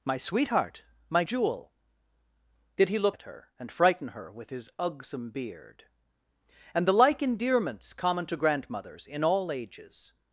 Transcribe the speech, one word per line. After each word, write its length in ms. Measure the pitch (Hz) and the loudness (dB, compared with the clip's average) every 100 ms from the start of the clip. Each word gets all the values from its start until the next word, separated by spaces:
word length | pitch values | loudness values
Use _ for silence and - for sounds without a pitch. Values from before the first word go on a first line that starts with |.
My 140 | - 135 | -2 -2
sweetheart! 640 | - 202 285 208 92 - _ _ _ | 0 0 2 2 0 -8 _ _ _
My 120 | 165 | 2
jewel! 520 | 170 254 196 101 - _ _ _ _ _ _ _ _ _ _ - | 2 0 0 -2 -10 _ _ _ _ _ _ _ _ _ _ 2
Did 100 | 185 | 2
he 120 | 208 | 4
look 180 | 202 | 0
at 140 | - | 0
her 260 | - - - _ | -16 -16 -20 _
and 100 | 120 | -14
frighten 380 | - 180 180 123 | 4 4 4 -8
her 240 | 110 92 | -10 -12
with 160 | 107 113 | -14 -10
his 220 | 127 113 - | -8 -8 -6
ugsome 520 | 143 143 - 131 120 | -6 -6 -8 -8 -6
beard?" 540 | 123 117 85 60 - _ _ _ _ _ _ _ _ - 170 | -6 -8 -10 -16 -20 _ _ _ _ _ _ _ _ -4 0
and 120 | 175 | 4
the 60 | |
like 280 | 202 269 - | 6 6 4
endearments 720 | 269 220 247 254 165 104 - | -2 -2 2 2 0 -6 -12
common 320 | - 180 180 165 | -4 -2 -2 -4
to 100 | 156 | 0
grandmothers 680 | 156 143 - 139 95 82 - | 2 0 -4 -10 -10 -16 -10
in 160 | 147 | 0
all 300 | 160 196 180 | 2 2 -2
ages. 600 | 139 110 - - - - _ _ | -6 -8 -14 -14 -14 -14 _ _